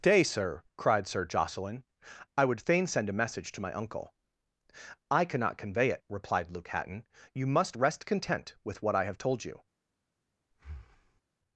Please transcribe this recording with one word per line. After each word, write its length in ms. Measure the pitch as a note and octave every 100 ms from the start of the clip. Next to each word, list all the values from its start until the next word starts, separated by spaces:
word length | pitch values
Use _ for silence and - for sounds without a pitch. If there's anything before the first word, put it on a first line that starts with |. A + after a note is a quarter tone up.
"Day, 200 | F#3 G3+
Sir," 400 | D#3 - F#2 E2 _ -
cried 320 | C3 G#2+ G2+
Sir 160 | G2+
Jocelyn; 580 | F2 G2 D#2+ - G2 A#2+ - _ - - - -
"I 80 |
would 160 | C3+ A#2
fain 260 | - F3 F#3
send 220 | C3 G#2
a 40 |
message 380 | G2+ A2+ - -
to 80 | -
my 140 | F#2+
uncle." 400 | G2 A2 - - _ _ _ _ _ _ - - - _
"I 140 | D3
cannot 320 | F3 C3 A2 -
convey 320 | G#2 F#2+ B2+
it," 140 | - _
replied 440 | G2+ - F#2 F2
Luke 160 | F2 -
Hatton. 360 | F2+ - G2 - - -
"You 120 | C3+ C3
must 300 | D3 F3+
rest 320 | A#2 C3+ -
content 520 | - G3+ - C3 - -
with 180 | G#2+ -
what 140 | G#2+ G2+
I 80 |
have 120 | F#2+ F#2
told 280 | B2+ C3
you. 160 | - - _ _ _ _ _ _ _ _ _ _ C#2+ C#2+ - _ _ _ _ _ _